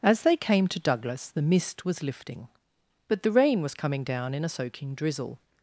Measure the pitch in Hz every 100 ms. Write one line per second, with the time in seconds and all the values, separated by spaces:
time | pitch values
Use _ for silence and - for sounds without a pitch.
0 | 185 226 330 339 - 196 190 175 156 120
1 | 120 127 - - 147 180 - - 180 170
2 | 139 - - 123 123 _ _ _ _ _
3 | _ 208 233 220 285 226 147 - 147 139
4 | 131 127 127 139 160 - 123 - 139 135
5 | 156 143 123 - _ _